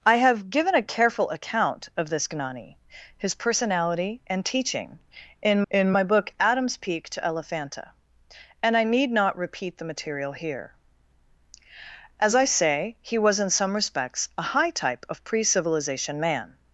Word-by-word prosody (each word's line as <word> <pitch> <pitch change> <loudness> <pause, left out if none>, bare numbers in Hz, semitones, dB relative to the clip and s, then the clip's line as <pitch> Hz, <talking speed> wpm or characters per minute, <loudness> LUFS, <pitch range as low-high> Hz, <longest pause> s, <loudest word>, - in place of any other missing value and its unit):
I 225 +2 +8
have 240 -6 +4
given 320 - +2
a 320 - +6
careful 235 +2 +2
account 225 -1 -2
of 170 -2 -3
this 155 -3 -1
Gnani, 130 -7 -9 0.4
his 195 -3 -2
personality 190 -3 0
and 190 0 -3
teaching, 260 +5 -2 0.5
in 205 -1 +4
in 195 -1 +4
my 195 0 +4
book 205 +1 +2
"Adam's 250 +2 +2
Peak 170 -7 -6
to - - -7
Elephanta 160 -3 -6 0.7
and 230 0 +4
I 225 - +5
need 245 +4 +2
not 205 -5 +2
repeat 180 0 -8
the 165 -1 -9
material 140 -2 -6
here. 155 0 -8 1.5
As 215 +3 +4
I 260 - +6
say, 180 - +2
he 230 - -3
was 210 -1 +4
in 200 -2 0
some 195 +2 +3
respects 200 -12 -1
a - - -2
high 295 - +2
type - - -3
of - - -10
pre 225 0 -1
civilization 155 - 0
man. 160 -4 -2
195 Hz, 160 wpm, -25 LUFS, 165-230 Hz, 1.5 s, I